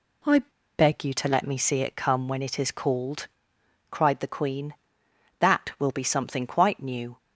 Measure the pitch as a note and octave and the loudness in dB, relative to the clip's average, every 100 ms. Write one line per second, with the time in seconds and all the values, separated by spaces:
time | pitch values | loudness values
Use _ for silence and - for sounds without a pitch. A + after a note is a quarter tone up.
0 | _ _ - C#4+ - _ _ - D3+ - | _ _ 2 2 2 _ _ 2 2 4
1 | C#3+ C3 C#3+ C3+ - C3 - C3+ C3 - | -4 -2 0 0 0 -2 0 0 -2 -4
2 | - C3 C3 C3+ C3+ - C3+ - D3 B2+ | 0 0 0 -4 -4 -4 -4 -2 -2 0
3 | B2+ D3 - _ _ _ _ _ _ - | -4 -8 -12 _ _ _ _ _ _ 0
4 | D3+ C#3+ C3+ - C#3+ C3+ D3 - _ _ | 2 2 -6 -4 -4 -4 -8 -14 _ _
5 | _ _ _ _ F3+ F3+ - - C#3 C3+ | _ _ _ _ 2 2 -2 -2 -2 0
6 | B2+ C#3+ A#2+ C3 B2 - F#3+ - C3+ B2 | -2 -2 -2 -4 -2 4 4 2 -6 -6
7 | A#2+ A#2+ _ | -8 -12 _